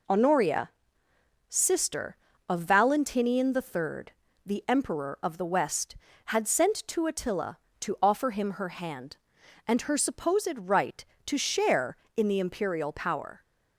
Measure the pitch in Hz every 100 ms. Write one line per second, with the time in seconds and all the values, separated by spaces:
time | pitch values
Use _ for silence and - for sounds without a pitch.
0 | - 196 254 294 185 - 117 _ _ _
1 | _ _ _ _ _ - - 370 - 139
2 | - - _ _ - 175 165 196 247 302
3 | 277 247 240 247 262 254 - 175 156 135
4 | - _ _ _ - 202 - 262 - 156
5 | 139 143 180 160 175 180 151 - - -
6 | _ - - 226 220 - 359 440 - -
7 | 320 - 254 180 107 - _ _ - -
8 | 196 208 262 208 196 185 185 - 170 139
9 | 131 - _ _ - - - 240 - 294
10 | - - 339 403 381 262 180 196 123 -
11 | - _ - 285 - - 403 165 123 -
12 | _ - 208 196 180 - 202 165 147 -
13 | 175 147 - - _ _ _